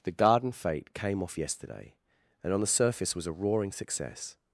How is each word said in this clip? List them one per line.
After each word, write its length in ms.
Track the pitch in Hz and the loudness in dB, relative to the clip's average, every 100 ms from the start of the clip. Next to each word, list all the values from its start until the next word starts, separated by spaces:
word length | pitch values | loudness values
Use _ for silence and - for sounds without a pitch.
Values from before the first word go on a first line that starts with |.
The 80 | - | -6
garden 400 | 85 107 120 127 | 6 8 8 4
fete 440 | 120 85 76 - | -4 -2 -2 -6
came 260 | - 101 101 | -6 -2 -2
off 160 | 87 - | -4 -4
yesterday, 600 | 78 - - 50 50 _ _ _ _ _ | -6 -6 -10 -14 -16 _ _ _ _ _
and 120 | 87 | -2
on 80 | 98 | 0
the 120 | 104 | 2
surface 420 | - 120 120 - 90 | 4 2 2 -4 -4
was 120 | 85 | -6
a 60 | |
roaring 400 | 80 101 107 101 | -2 0 0 -2
success. 640 | - - - 65 - - - _ | -6 -8 -6 -6 -8 -14 -16 _